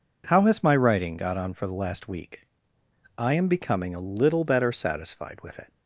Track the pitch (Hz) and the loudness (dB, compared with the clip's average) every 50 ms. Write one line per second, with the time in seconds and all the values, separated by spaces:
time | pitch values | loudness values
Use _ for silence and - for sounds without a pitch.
0 | _ _ _ _ - - 175 190 202 220 214 - - 156 143 135 127 120 107 95 | _ _ _ _ 0 4 4 6 6 6 4 4 4 4 4 6 4 4 4 2
1 | 87 85 82 - 90 90 90 92 92 95 90 - - 95 92 95 98 90 87 - | 0 -4 -6 -4 -4 -4 -2 -2 -4 -6 -6 -6 -6 -6 -4 -4 -4 -4 -6 -8
2 | - - 95 85 - _ - - _ _ _ _ _ _ _ _ _ _ _ _ | -8 -8 -10 -10 -10 _ -20 -20 _ _ _ _ _ _ _ _ _ _ _ _
3 | _ _ _ - 117 123 143 165 185 185 175 175 - - 113 92 90 90 87 87 | _ _ _ -4 0 0 2 0 2 0 0 -2 0 -2 -2 -2 -2 -6 -8 -8
4 | 92 95 98 107 135 151 165 165 165 147 135 127 123 120 117 - - 80 78 76 | -8 -8 -2 2 2 2 2 2 0 2 2 2 2 0 -2 -2 -2 -2 -4 -4
5 | - - - _ - - - - - 82 - - - _ _ _ _ | -6 -8 -8 _ -12 -14 -14 -16 -18 -18 -16 -18 -20 _ _ _ _